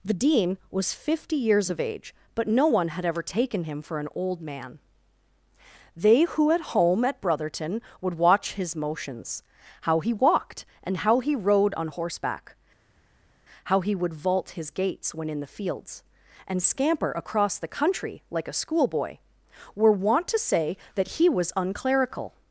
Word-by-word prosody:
The 215 +3 0
Dean 195 - +3
was 190 -1 0
fifty 315 +1 -3
years 210 -8 +3
of 180 - -4
age, - - -5 0.2
but 230 -1 -2
no 245 +7 +4
one 205 - +3
had 175 +2 -6
ever 170 0 0
taken 205 +1 -2
him 150 -1 -7
for 155 0 -5
an 150 - -5
old 185 -1 -3
man. 140 -5 -10 1.2
They 215 - +6
who 310 -2 +3
at 330 -1 0
home 180 +8 +4
at 270 - -2
Brotherton 160 +3 -2 0.2
would 185 -1 -2
watch 175 +4 +4
his 180 -4 -4
motions, 150 -5 -6 0.4
how 160 0 +2
he 230 +8 -1
walked 265 - +2 0.2
and 190 - -3
how 220 +5 +4
he 290 +4 0
rode 205 -3 +3
on 165 -1 -3
horseback, 170 +1 -6 1.1
how 190 0 +3
he 205 +3 -1
would 175 -3 -2
vault 185 +4 -1
his 160 -3 -7
gates 190 0 -3
when 160 0 -6
in 150 -1 -4
the 145 - -8
fields, 195 +3 -7 0.4
and 185 -2 -2
scamper 290 - +3
across 205 -2 0
the 165 - -7
country 320 - -2
like - - -4
a - - -8
schoolboy, 315 -5 0 0.6
were 215 +1 +7
wont 220 - +2
to 450 - +1
say 180 - 0 0.2
that 190 -1 0
he 340 +2 +4
was 180 - +1
unclerical. 255 +8 -1
190 Hz, 170 wpm, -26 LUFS, 170-240 Hz, 1.2 s, were